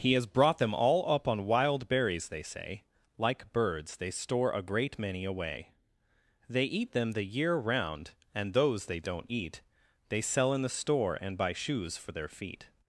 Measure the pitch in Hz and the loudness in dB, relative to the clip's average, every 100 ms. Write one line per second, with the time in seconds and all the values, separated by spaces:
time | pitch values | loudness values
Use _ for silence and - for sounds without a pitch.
0 | 131 127 117 127 147 160 117 95 120 170 | 4 2 2 6 6 6 0 4 4 4
1 | 175 147 - 110 98 117 143 139 120 131 | 2 0 2 0 2 4 4 0 0 2
2 | 113 87 - 78 - 87 85 101 _ _ | 2 0 -4 -10 -10 -10 -10 -12 _ _
3 | _ - 113 131 - 120 107 78 73 - | _ -2 -2 -2 -4 0 0 0 -8 -6
4 | 90 - - 123 127 101 92 104 139 - | -6 -6 -2 0 0 -2 -2 -2 -2 -4
5 | 104 92 95 92 82 67 - _ _ _ | -4 -4 -4 -4 -4 -6 -12 _ _ _
6 | _ _ _ _ - 123 135 185 240 123 | _ _ _ _ -4 0 0 -2 -2 0
7 | 117 110 98 117 165 170 110 127 85 76 | 0 -2 -4 -2 0 0 2 0 0 -4
8 | - _ _ 104 101 107 147 107 - 87 | -10 _ _ -6 2 4 4 2 -4 -4
9 | 87 87 - 120 82 - _ _ _ _ | -2 -4 -4 -6 -6 -10 _ _ _ _
10 | _ 107 - - 131 135 131 - - 147 | _ -4 0 2 2 2 -2 -4 0 2
11 | 98 80 95 95 92 87 - 135 82 - | 2 -2 -4 -2 -2 0 -4 -4 -4 -8
12 | - 80 76 - 98 - - _ | -8 -8 -8 -8 -10 -12 -18 _